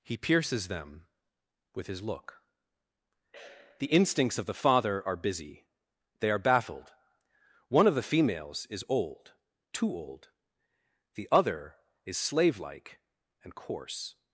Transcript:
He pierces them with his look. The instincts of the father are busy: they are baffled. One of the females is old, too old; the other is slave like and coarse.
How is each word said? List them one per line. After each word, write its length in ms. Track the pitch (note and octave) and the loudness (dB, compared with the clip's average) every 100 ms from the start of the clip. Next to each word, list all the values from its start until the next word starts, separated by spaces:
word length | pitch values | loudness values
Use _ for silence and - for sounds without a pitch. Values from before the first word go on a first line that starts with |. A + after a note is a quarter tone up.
He 140 | - A#2 | -8 -6
pierces 500 | - E3 D#3+ B2 F#2 | 2 2 2 -4 -4
them 400 | F2+ D2 D2+ _ _ _ _ _ _ _ | -8 -8 -16 _ _ _ _ _ _ _
with 120 | - F2+ | -12 -8
his 140 | F#2 | -8
look. 400 | G#2+ F2 - - _ _ _ _ _ _ _ _ _ - - - - _ | -6 -8 -10 -20 _ _ _ _ _ _ _ _ _ -20 -20 -20 -20 _
The 80 | C3+ | 2
instincts 500 | D#3+ G3 - B2+ - | 4 4 2 2 0
of 80 | |
the 80 | G2+ | -6
father 520 | F#2+ C#3 B2+ A2+ G2 | 0 4 4 4 -2
are 100 | F#2+ | -2
busy: 500 | F2+ G2+ E2+ D2+ C#2 _ _ _ _ _ _ | -2 -2 -4 -10 -16 _ _ _ _ _ _
they 100 | A2 | 0
are 100 | G#2 | 2
baffled. 540 | B2+ B2+ A2 C#2+ - _ _ _ _ _ _ _ _ | 4 2 2 -12 -16 _ _ _ _ _ _ _ _
One 180 | C3+ G#3 | 6 6
of 80 | |
the 80 | C#3 | 4
females 640 | - D#3+ C#3+ E2 D2+ D2 - | 0 2 2 0 -8 -12 -10
is 180 | G2+ - | -12 -2
old, 440 | B2+ E2 - - _ _ _ _ | 0 0 -8 -20 _ _ _ _
too 160 | - A3 | -4 -4
old; 400 | F2 D2 C#2 _ _ _ _ _ _ _ _ _ | -4 -10 -14 _ _ _ _ _ _ _ _ _
the 120 | - - | -12 4
other 460 | D#3+ D3 D#2 D2 _ _ _ | 4 4 -4 -10 _ _ _
is 120 | - F#2 | -10 -6
slave 440 | - D3 E3+ G#2 | -2 4 2 2
like 400 | D2 C#2+ - - _ _ _ _ | -10 -12 -18 -20 _ _ _ _
and 120 | - - | -18 -16
coarse. 600 | - F2 C2 - - _ _ | -8 -8 -8 -12 -12 _ _